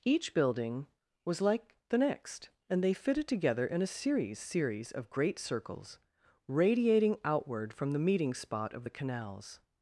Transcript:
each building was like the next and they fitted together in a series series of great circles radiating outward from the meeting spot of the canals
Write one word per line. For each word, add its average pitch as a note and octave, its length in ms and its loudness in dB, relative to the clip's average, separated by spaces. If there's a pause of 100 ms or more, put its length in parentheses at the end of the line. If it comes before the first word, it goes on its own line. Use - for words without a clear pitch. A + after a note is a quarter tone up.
each D4+ 300 2
building B2 540 0 (380)
was F3 160 -2
like G#3 360 0 (120)
the A#3 80 2
next - 520 -2 (200)
and F#3 140 2
they F#3+ 100 4
fitted C#4 340 0
together C3 400 2
in F3 160 0
a F#3+ 100 -4
series F3 460 -2
series A#2+ 520 -4
of B2+ 200 -10
great D#3+ 260 0
circles - 640 -8 (480)
radiating G#3+ 760 4
outward C3 480 -2
from C#3+ 200 -2
the C#3+ 80 0
meeting E3 340 2
spot G#2+ 400 -6
of A#2+ 140 -10
the A#2 60 -6
canals A2+ 720 -8 (220)